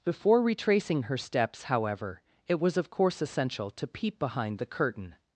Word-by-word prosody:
Before 205 +7 +5
retracing 205 - +2
her 130 +3 -3
steps, 120 -2 -1
however, 105 - -2 0.2
it 175 -1 +2
was 180 +1 +2
of 180 -2 0
course 185 -4 +1
essential 130 -8 -2
to - - -7
peep 215 -2 -5
behind 120 - -3
the - - -4
curtain. 90 -4 -3
145 Hz, 170 wpm, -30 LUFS, 110-185 Hz, 0.2 s, Before